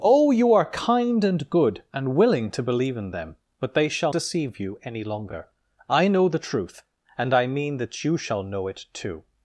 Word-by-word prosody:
Oh, 290 +2 +7
you 240 -2 +6
are 200 -6 +6
kind 240 +4 +1
and 180 -7 0
good, 170 -1 +2
and 135 -1 -3
willing 175 - +4
to 130 - -4
believe 125 +1 -1
in 100 -4 -8
them, 80 -3 -10 0.2
but - - -5
they 150 0 +3
shall 150 +1 -1
deceive 165 - -3
you 100 0 -8
any 115 -3 -8
longer. 105 -1 -9 0.4
I 180 - +5
know 185 -2 +4
the 165 -2 -2
truth, - - -6 0.3
and 125 +2 -1
I 125 -1 +5
mean 145 +2 -3
that 120 -2 -7
you 155 +3 +1
shall 100 -9 -4
know 95 0 -6
it, 95 - -10
too." - - -9
145 Hz, 205 wpm, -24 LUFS, 115-180 Hz, 0.4 s, Oh